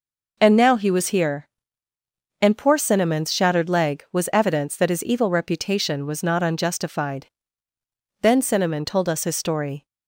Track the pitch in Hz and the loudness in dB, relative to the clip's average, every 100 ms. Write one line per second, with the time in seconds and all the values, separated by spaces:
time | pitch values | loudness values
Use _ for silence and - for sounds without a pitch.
0 | _ _ _ _ 214 214 247 240 196 180 | _ _ _ _ 4 6 6 4 2 0
1 | 180 196 156 143 - _ _ _ _ _ | 0 0 0 -2 -10 _ _ _ _ _
2 | _ _ _ _ 208 214 285 302 - 196 | _ _ _ _ 2 4 2 2 2 0
3 | 170 156 160 - 185 180 165 175 156 143 | 2 -2 -4 0 2 2 0 0 0 -4
4 | _ 180 175 208 214 156 147 - 175 175 | _ -4 0 0 0 -2 -4 -2 -2 -2
5 | - 240 214 175 - 165 - 202 - 143 | -2 0 0 0 -2 -6 -2 -4 -2 -4
6 | 143 151 170 170 170 165 170 - 185 - | -6 -4 -2 0 -2 -2 -4 -4 -6 -6
7 | 143 135 - _ _ _ _ _ _ _ | -6 -8 -14 _ _ _ _ _ _ _
8 | _ _ 214 254 - 202 175 151 151 190 | _ _ 2 2 2 0 0 -4 -2 -2
9 | 175 160 175 - - 156 143 143 _ _ | -2 -4 -4 -4 -4 -4 -4 -10 _ _